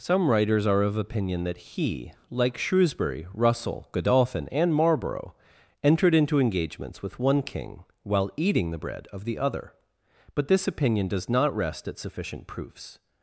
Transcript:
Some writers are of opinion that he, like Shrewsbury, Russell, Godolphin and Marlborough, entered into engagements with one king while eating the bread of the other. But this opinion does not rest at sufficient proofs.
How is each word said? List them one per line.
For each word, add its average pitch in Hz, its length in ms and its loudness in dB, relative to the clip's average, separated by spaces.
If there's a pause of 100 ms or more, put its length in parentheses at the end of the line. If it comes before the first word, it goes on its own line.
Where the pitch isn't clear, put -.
Some 180 300 2
writers 107 340 4
are 101 160 4
of 101 160 0
opinion 95 460 -2
that 87 140 -2
he, 87 540 -6 (200)
like 123 260 0
Shrewsbury, 87 800 0
Russell, 117 560 0
Godolphin 101 600 0
and 165 220 2
Marlborough, 110 600 0 (480)
entered 160 320 6
into 151 240 4
engagements 87 640 -2
with - 160 -8
one 139 240 2
king 58 400 -8 (180)
while 98 340 0
eating 139 360 0
the 82 80 -6
bread 76 340 -8
of 101 140 -10
the 113 120 -4
other. - 360 -4 (640)
But 143 120 -2
this 190 220 2
opinion 110 400 2
does 95 200 -2
not 131 240 2
rest 82 360 -4
at - 100 -10
sufficient - 480 -8
proofs. - 520 -12 (240)